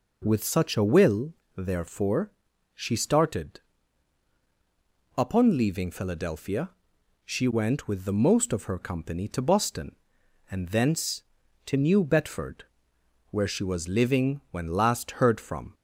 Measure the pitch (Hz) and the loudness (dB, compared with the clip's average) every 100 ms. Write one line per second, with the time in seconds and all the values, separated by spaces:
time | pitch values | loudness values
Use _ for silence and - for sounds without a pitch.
0 | _ _ 107 107 - 160 160 - 104 165 | _ _ 0 0 2 0 0 2 4 6
1 | 180 101 147 - _ - 92 87 85 - | 6 4 -4 -12 _ -8 -4 -4 -4 -4
2 | 98 123 214 _ _ _ _ - - 113 | 0 0 -4 _ _ _ _ -14 -4 -4
3 | - 147 160 92 73 - _ _ _ _ | 2 2 2 -2 -8 -16 _ _ _ _
4 | _ _ _ _ _ _ _ _ _ _ | _ _ _ _ _ _ _ _ _ _
5 | _ - 123 226 247 151 107 90 90 - | _ -4 0 4 4 4 0 0 -6 -4
6 | 95 85 85 80 - 101 185 _ _ _ | -6 -4 -6 -6 -4 -4 -4 _ _ _
7 | _ _ - - 127 113 107 139 - 98 | _ _ -10 -2 0 2 0 -2 -4 -6
8 | 95 101 139 233 - 113 - 92 - 85 | -2 2 4 4 2 -4 -4 -8 -6 -8
9 | 80 85 104 - 131 202 - - 71 _ | -6 -6 -4 -4 2 2 0 -8 -12 _
10 | _ _ _ _ _ 95 87 107 127 160 | _ _ _ _ _ -8 -2 2 2 0
11 | - - _ _ _ _ - 135 147 202 | -4 -8 _ _ _ _ -4 0 4 2
12 | 151 156 - - 67 67 - _ _ _ | 4 0 0 -10 -10 -12 -20 _ _ _
13 | _ _ _ 104 98 - 98 90 85 101 | _ _ _ -2 -2 -2 -4 -4 -2 0
14 | 123 135 131 143 _ 87 82 87 113 120 | 2 2 0 -4 _ -8 -4 2 2 0
15 | - - 127 110 - 76 - - | -6 2 2 2 -6 -10 -10 -18